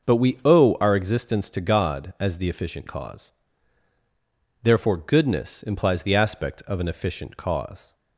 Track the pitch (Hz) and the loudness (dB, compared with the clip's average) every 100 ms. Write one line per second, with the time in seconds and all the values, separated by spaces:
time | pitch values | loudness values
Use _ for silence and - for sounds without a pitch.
0 | - 117 127 127 143 170 127 - 104 101 | 2 2 2 2 4 6 6 4 2 2
1 | 92 117 - 107 - - 90 107 87 69 | 0 -4 -2 -4 -4 -6 0 0 0 -4
2 | 85 - 98 85 90 - 87 - - 69 | -10 -6 -4 -2 -6 -4 -8 -8 -12 -12
3 | 67 - - _ _ _ _ _ _ _ | -12 -14 -20 _ _ _ _ _ _ _
4 | _ _ _ _ _ _ 117 113 113 90 | _ _ _ _ _ _ 2 2 2 -2
5 | - 147 147 80 55 - - 98 98 90 | 2 2 2 -2 -4 -12 -8 -2 0 0
6 | 98 98 107 - 71 - - 90 87 - | 2 2 2 -2 -8 -8 -8 -4 -4 -4
7 | 95 - - - 92 78 - - - _ | -8 -8 -14 -8 -4 -4 -6 -16 -20 _
8 | _ | _